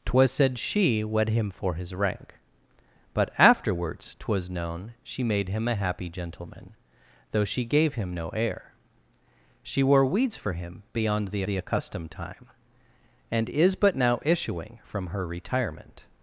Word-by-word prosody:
'Twas 130 0 +5
said 130 -3 +4
she 120 - +2
wed 110 0 +1
him 110 -2 0
for 95 -3 -3
his 90 +2 -7
rank; 100 0 -3 0.7
but - - +1
afterwards 85 -2 +4
'twas 95 -4 -2
known 90 +4 -6
she 130 - -5
made 100 -5 0
him 110 +4 -2
a 120 - +1
happy 90 -3 -3
gentleman, 85 0 -11 0.6
though 105 -1 +2
she 125 +5 -1
gave 150 +5 +3
him 95 -6 -4
no 85 -2 -5
heir. 115 +4 -3 0.9
She 135 - 0
wore 135 0 +6
weeds 220 - +1
for 100 - -4
him 85 +3 -9
beyond 105 -2 0
the 100 0 -3
the 95 0 -2
accustomed 85 -2 -3
time, 80 - -11 0.8
and 115 0 0
is 180 +5 +4
but 200 -1 +3
now 120 -2 +3
issuing 115 - -1
from 95 -3 -6
her 95 +1 -4
retirement." 95 +8 -5
105 Hz, 155 wpm, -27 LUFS, 90-125 Hz, 0.9 s, wore